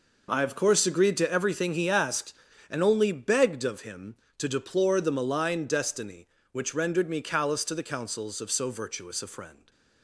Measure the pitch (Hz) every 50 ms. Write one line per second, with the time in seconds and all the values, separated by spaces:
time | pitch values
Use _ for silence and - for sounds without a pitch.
0 | _ _ _ _ _ - 120 135 139 135 - - 190 208 208 - - 185 143 165
1 | 190 202 175 143 165 139 180 180 185 202 170 - 180 175 160 165 170 175 196 202
2 | 160 127 120 - - - - _ _ _ _ - - _ - 151 180 208 220 214
3 | 214 208 180 135 120 - 220 269 277 214 160 127 127 123 107 98 - 113 98 90
4 | 92 104 113 _ _ _ _ - - 139 127 135 - - - 185 190 190 190 190
5 | 165 160 143 135 123 127 139 151 160 170 175 170 151 127 151 147 139 - - 131
6 | 110 101 90 87 85 _ _ _ _ _ _ 127 - - - 147 160 170 170 180
7 | 180 160 165 151 127 - 170 156 151 143 151 147 - - 160 160 156 - 147 127
8 | 120 110 - 113 107 107 104 - 113 104 - - 131 127 117 110 110 98 - -
9 | 95 87 87 - 104 - - - 95 82 76 71 _ _ _ _ _ _ _ _